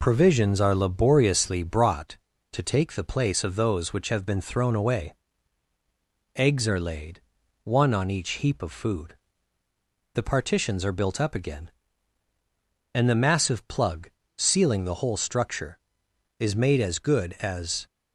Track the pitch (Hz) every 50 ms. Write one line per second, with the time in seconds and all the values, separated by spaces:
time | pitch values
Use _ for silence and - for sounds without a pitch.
0 | - 127 117 120 170 190 156 117 107 101 101 95 101 101 98 95 98 92 92 92
1 | 113 123 147 151 123 98 87 - - - 95 90 85 85 - 110 120 110 85 73
2 | 76 - - _ _ _ _ _ _ _ - - - - - 135 165 - - -
3 | 90 - - 127 127 104 - - - 98 92 104 113 113 104 90 - - - 98
4 | - - 117 104 95 104 101 95 - - - 123 123 123 113 107 101 120 127 104
5 | 80 76 - _ _ _ _ _ _ _ _ _ _ _ _ _ _ _ _ _
6 | _ _ _ _ _ _ _ - 131 143 143 131 110 113 101 90 85 85 80 78
7 | 76 82 85 - _ _ _ _ _ _ _ _ _ 107 113 135 147 139 113 98
8 | 95 95 98 95 87 - - - - 143 139 - 92 85 - - - 113 101 78
9 | 73 - - _ _ _ _ _ _ _ _ _ _ _ _ _ _ _ _ _
10 | _ _ _ 120 110 - - 131 - - 208 196 - - 101 92 90 101 92 90
11 | 101 95 - - 147 151 - 107 87 80 73 73 82 - _ _ _ _ _ _
12 | _ _ _ _ _ _ _ _ _ _ _ _ _ _ _ _ _ _ _ 120
13 | 120 123 117 113 123 143 165 151 - - 127 104 _ _ - - 123 95 80 80
14 | 85 - _ _ _ _ _ - - - - 190 196 147 110 98 90 90 87 -
15 | - 127 107 - - - - 123 123 - - - - - - _ _ _ _ _
16 | _ _ _ _ _ _ _ _ 104 104 98 107 123 139 143 127 110 90 85 -
17 | - 147 147 120 90 87 90 - - 101 92 87 85 85 - - - _ _ _
18 | _ _